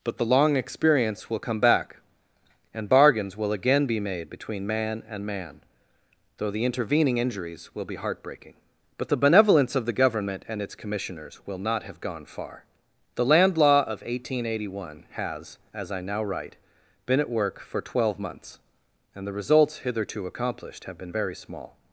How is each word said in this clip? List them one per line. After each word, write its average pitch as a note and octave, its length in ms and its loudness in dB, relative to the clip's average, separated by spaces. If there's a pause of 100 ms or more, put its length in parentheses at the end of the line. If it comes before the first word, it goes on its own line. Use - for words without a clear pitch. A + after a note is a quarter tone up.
But - 140 -2
the B2 80 0
long C#3 300 4
experience C3 720 0
will A2 100 -2
come A2+ 200 -4
back, A2 380 4 (760)
and G#2+ 160 -8
bargains A#2 480 6
will G#2 140 -2
again B2+ 340 2
be A#2 140 -2
made F#2 320 -4
between G2 340 -8
man A2 420 -4
and G#2 200 -8
man, F2 360 -8 (760)
though G#2+ 120 -4
the G#2+ 160 -2
intervening B2+ 540 0
injuries G2 560 -6
will G#2 100 -6
be G2 100 -8
heartbreaking. E2+ 600 -8 (420)
But - 120 -6
the C3 140 2
benevolence D#3+ 520 6
of B2 100 0
the A2+ 80 0
Government G#2 540 0
and A2 120 -6
its G2+ 140 -6
commissioners F#2+ 720 -8
will F#2+ 140 -8
not G#2+ 240 -2
have - 180 -14
gone E2 240 -8
far. - 400 -12 (480)
The B2 120 0
Land E3 340 4
Law C#3+ 240 6
of G#2+ 200 -6
eighteen B2 440 -4
eighty G2+ 380 -4
one D#2 260 -16
has, E2 480 -8 (120)
as G2+ 200 -8
I F#2 100 -4
now G2+ 220 -4
write, F2 320 -6 (500)
been C3 140 2
at D3 100 -2
work G#2+ 300 -2
for - 220 -6
twelve A2 360 0
months, - 420 -10 (540)
and G2 140 -8
the G2+ 60 -6
results C#3+ 460 4
hitherto A2 460 -4
accomplished A#2 600 -6
have F2+ 120 -10
been F2+ 160 -10
very G2 240 -2
small. - 440 -14 (140)